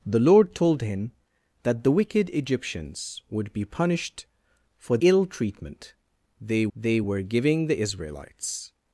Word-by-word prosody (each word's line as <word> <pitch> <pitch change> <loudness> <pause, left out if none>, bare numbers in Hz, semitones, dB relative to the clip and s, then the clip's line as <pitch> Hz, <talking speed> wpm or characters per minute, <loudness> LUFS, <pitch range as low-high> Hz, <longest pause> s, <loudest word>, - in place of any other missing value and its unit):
The 110 +3 +1
Lord 190 - +7
told 165 -4 +2
him 105 +1 -5 0.5
that 120 -1 -1
the 135 - +5
wicked 210 +3 +2
Egyptians 130 - -5
would 105 0 -6
be 105 -1 -4
punished 170 - -3 0.5
for 120 - -1
ill 190 +2 +6
treatment 100 - -8 0.4
they 110 0 0
they 115 0 0
were 100 -2 -3
giving 150 +11 +1
the 155 - 0
Israelites. 85 -9 -6
115 Hz, 135 wpm, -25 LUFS, 105-165 Hz, 0.5 s, Lord